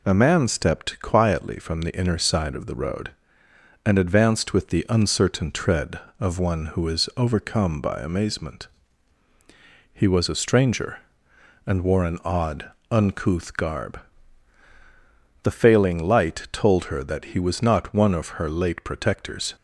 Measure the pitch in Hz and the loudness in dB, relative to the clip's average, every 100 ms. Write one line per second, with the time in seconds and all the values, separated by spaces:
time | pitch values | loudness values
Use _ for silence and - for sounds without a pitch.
0 | - 95 131 175 117 - 85 73 - - | 2 4 4 4 0 0 0 0 -6 -12
1 | - 110 113 82 - - - 82 82 - | 0 2 4 0 -4 -12 -8 -6 -4 -2
2 | 90 82 - 82 76 65 - 60 67 - | -2 0 0 0 -2 -6 -10 -6 -6 -6
3 | - _ _ _ _ _ _ _ 110 98 | -10 _ _ _ _ _ _ _ 2 2
4 | 90 101 113 110 - 98 - 85 - 113 | 4 4 4 2 0 -2 0 -2 0 2
5 | 101 - 92 - 76 - - 80 64 - | 2 2 0 0 -6 -4 0 0 -2 -12
6 | - _ 95 85 87 82 78 - 82 82 | -18 _ -4 -2 -2 -2 -4 -4 -2 -2
7 | - - 123 107 - 117 92 76 - 50 | -4 0 0 0 -2 0 0 0 -4 -4
8 | 69 90 107 - 76 - - _ _ _ | -4 -2 -2 -4 -10 -14 -20 _ _ _
9 | _ _ _ _ _ _ - - _ - | _ _ _ _ _ _ -20 -20 _ 0
10 | 104 90 85 78 - 123 131 104 - - | 2 4 0 -4 2 2 2 0 -6 -10
11 | _ _ _ _ - _ - 95 90 95 | _ _ _ _ -20 _ -2 0 2 2
12 | 85 85 - 90 80 73 - _ _ 113 | 2 -2 -4 -2 -2 -6 -12 _ _ 2
13 | 101 - - 87 - - 82 73 52 - | 2 0 -2 -2 -4 -6 -4 -4 -10 -14
14 | - _ - - _ _ _ - - _ | -20 _ -20 -20 _ _ _ -20 -20 _
15 | _ _ _ _ 104 - 120 110 95 85 | _ _ _ _ -4 4 6 8 4 0
16 | 82 117 82 - - - 110 90 - 73 | 2 2 2 -6 -12 0 2 2 0 -8
17 | 69 76 - - 90 85 117 101 - 104 | -6 -10 -6 -4 -2 0 2 0 0 2
18 | 104 85 - - 78 80 90 82 - - | 2 2 -4 -6 -4 -2 -2 -4 -8 -4
19 | 107 98 - 95 - - | -2 -4 -8 -10 -10 -10